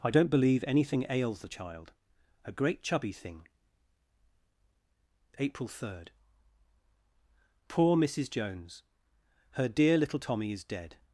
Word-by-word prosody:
I - - +1
don't 160 +2 +5
believe 130 -3 +4
anything 140 -1 +2
ails 125 -5 -2
the - - -13
child! 85 -2 -13 0.5
a - - -10
great - - -1
chubby - - -2
thing! 85 -2 -15 1.9
April 140 -3 -4
third. 95 -8 -11 1.6
Poor 170 0 +4
Missus 145 -3 0
Jones! 95 -7 -7 0.7
Her 130 -1 -1
dear 155 +7 +5
little 150 -1 0
Tommy 110 -5 -4
is 95 -4 -10
dead! 90 -5 -10
130 Hz, 120 wpm, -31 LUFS, 95-145 Hz, 1.9 s, don't